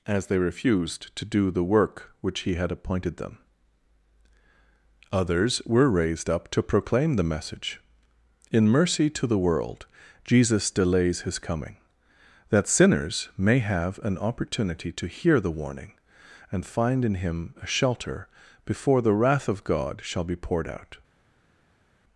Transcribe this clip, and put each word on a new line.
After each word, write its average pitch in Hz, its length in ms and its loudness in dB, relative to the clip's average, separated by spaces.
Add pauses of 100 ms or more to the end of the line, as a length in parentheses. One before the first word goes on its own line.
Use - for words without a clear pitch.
As 101 200 -2
they 95 120 2
refused 87 760 0
to - 100 -8
do 104 260 2
the 90 120 0
work 98 480 2 (100)
which 95 200 -4
He 92 140 -2
had 87 160 -2
appointed 90 460 -4
them, 50 200 -12 (1700)
others 95 520 0
were 123 280 4
raised 82 360 0
up 85 240 -4
to 107 120 0
proclaim 123 540 0
the 82 120 0
message. - 500 -8 (720)
In 110 180 4
mercy 151 440 2
to 139 160 -4
the 113 100 2
world, 80 480 0 (400)
Jesus 117 460 4
delays 90 500 2
His 90 160 -6
coming, - 400 -8 (720)
that 104 180 4
sinners 104 680 2
may 107 220 2
have 98 400 -2
an 98 180 -4
opportunity 95 760 -4
to - 160 -8
hear 151 320 2
the 92 120 -2
warning, 69 420 -10 (580)
and 90 140 -4
find 123 400 0
in 104 100 0
Him 85 460 -4
a - 60 -12
shelter 117 600 -2 (380)
before 127 360 0
the 113 120 4
wrath 127 340 2
of 101 160 -4
God 76 400 -4
shall - 200 -6
be 87 120 -4
poured 85 320 -4
out. - 300 -14 (1200)